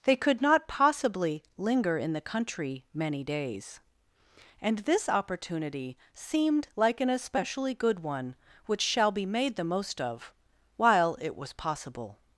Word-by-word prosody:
They 265 Hz, -, +6 dB
could 270 Hz, -1 st, +2 dB
not 315 Hz, +2 st, +6 dB
possibly 215 Hz, -, +2 dB
linger 215 Hz, -4 st, +1 dB
in 160 Hz, +1 st, -2 dB
the 155 Hz, -, -4 dB
country 150 Hz, -, -5 dB
many 150 Hz, -3 st, -3 dB
days 135 Hz, -9 st, -6 dB, 0.8 s
and 215 Hz, +1 st, 0 dB
this 365 Hz, -, +1 dB
opportunity 160 Hz, -9 st, -3 dB, 0.2 s
seemed 310 Hz, -1 st, +1 dB
like 225 Hz, +2 st, +3 dB
an 260 Hz, -, +2 dB
especially 265 Hz, +1 st, -1 dB
good 225 Hz, -5 st, 0 dB
one 135 Hz, -5 st, -6 dB, 0.3 s
which 210 Hz, -1 st, -1 dB
shall 215 Hz, -3 st, +4 dB
be 205 Hz, -1 st, -3 dB
made 235 Hz, +6 st, 0 dB
the 180 Hz, -, -3 dB
most 190 Hz, +3 st, -3 dB
of, 120 Hz, -2 st, -6 dB, 0.4 s
while 175 Hz, -8 st, +6 dB
it 160 Hz, -, -5 dB
was 135 Hz, -1 st, -10 dB
possible. 125 Hz, -9 st, -7 dB
190 Hz, 145 wpm, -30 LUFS, 150-250 Hz, 0.8 s, They